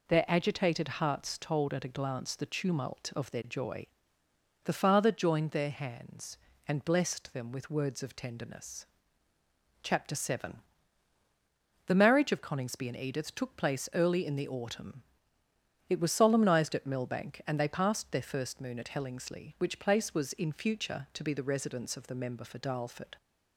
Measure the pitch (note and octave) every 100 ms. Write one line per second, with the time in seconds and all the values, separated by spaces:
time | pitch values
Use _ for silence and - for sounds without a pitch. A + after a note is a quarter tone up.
0 | - E3 - F3 G#3 - F#3 D#3+ D#3 -
1 | D#3 C#3 - - - D#3 C#3+ C#3 C3 C3
2 | C#3 B2+ - - C#3+ - F#3+ D#3+ B2+ -
3 | - - C3+ A#2+ A#2 C3+ B2 F#2 - _
4 | _ _ _ _ _ _ - - G3 G3+
5 | A3 G3 F3 D#3 D#3 D#3 D3 - C#3 A#2
6 | - - - - _ _ - D3 E3 F3
7 | E3+ - - C3+ A#2 C3 - D3+ C#3+ A#2+
8 | C3 - B2+ A#2 A2+ - - - - _
9 | _ _ _ _ _ _ _ _ - F3
10 | - D3 - B2+ - - _ _ _ _
11 | _ _ _ _ _ _ _ _ - F#3
12 | G#3 C#4 D4 G3 - C#3 B2 - B2 B2
13 | C3 C#3 D#3 - B3 - D#3 C3+ - -
14 | E3+ F3 F3 C#3+ C#3+ B2+ A#2 - - C3+
15 | _ _ _ _ _ _ _ _ _ F3
16 | E3 - A3 A3+ G#3 E3 D3+ - C3+ C3+
17 | B2+ B2+ - - - D3+ D3 - F#3+ A3
18 | - C#3 - C#3 B2 - C3 A#2+ - D3
19 | C3 B2+ - - - - F3 - - G#3
20 | - E3 C#3 - D#3+ - A3 A3 - -
21 | C#3 - D#3 D3 C3 C3+ D3 B2 A#2 -
22 | - B2+ B2 A#2+ B2 B2 C#3 B2+ A#2+ -
23 | - - _ _ _